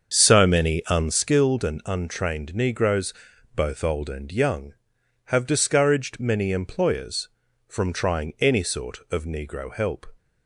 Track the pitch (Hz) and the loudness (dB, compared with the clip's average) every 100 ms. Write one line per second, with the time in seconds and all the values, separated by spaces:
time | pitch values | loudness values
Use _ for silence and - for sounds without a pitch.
0 | _ - - 110 92 87 80 80 - 85 | _ 2 6 8 8 6 2 0 0 0
1 | 80 - - 147 135 127 82 78 - 92 | 2 -2 0 2 2 0 -2 -6 -6 -6
2 | 87 - 90 78 76 95 127 113 110 101 | -6 -4 -4 -4 -6 -2 -2 0 0 2
3 | 90 - - _ _ - 76 67 82 76 | -2 -12 -20 _ _ -2 -2 -2 -2 -2
4 | 71 67 71 95 143 78 71 _ _ _ | -6 -8 -8 -2 -2 -2 -10 _ _ _
5 | _ _ - 127 127 147 - 147 143 143 | _ _ -2 -2 0 0 2 4 4 2
6 | 127 - 120 107 98 92 92 - 180 73 | -2 -4 0 0 0 -2 -4 -2 0 -2
7 | 62 - - _ _ _ _ - 92 87 | -4 -8 -8 _ _ _ _ -2 -2 0
8 | 95 82 78 - 135 120 85 73 62 - | 0 0 -4 2 2 2 0 -6 -8 -14
9 | _ 87 80 78 73 69 65 - 104 69 | _ -6 -4 -8 -8 -10 -10 -4 -4 -4
10 | - - _ _ | -12 -20 _ _